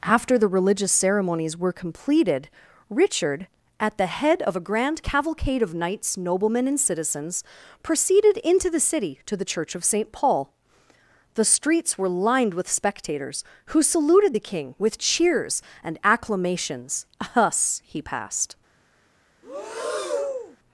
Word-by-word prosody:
After 235 +4 +3
the 215 - +4
religious 195 0 +1
ceremonies 175 -5 +2
were 180 +1 -2
completed, 280 - -1 0.4
Richard, 195 - 0 0.3
at 215 -1 -2
the 190 -2 +1
head 300 - +1
of 200 - -2
a 185 -2 -6
grand 265 +10 -1
cavalcade 285 -3 -2
of 200 -7 -1
knights, 170 +6 -3
noblemen, 210 +7 -1
and 285 +1 0
citizens, 165 - -1 0.4
proceeded 395 +7 +4
into 370 -2 +2
the 330 -2 -1
city 260 - 0
to 210 - -4
the 195 - -5
Church 170 -2 -5
of 175 - -11
Saint 215 +2 +2
Paul. - - 0 0.8
The 220 - +1
streets 315 +6 +4
were 190 -1 -1
lined 220 +4 +1
with 180 0 -5
spectators, 155 -9 -3 0.2
who 315 - +2
saluted 345 +5 +5
the 215 - -1
king 145 -11 -9
with 215 +1 -1
cheers 345 +1 +2 0.2
and 165 -1 -8
acclamations 180 - 0 0.3
us - - +3
he - - -10
passed. - - -4
205 Hz, 135 wpm, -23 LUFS, 180-290 Hz, 0.8 s, saluted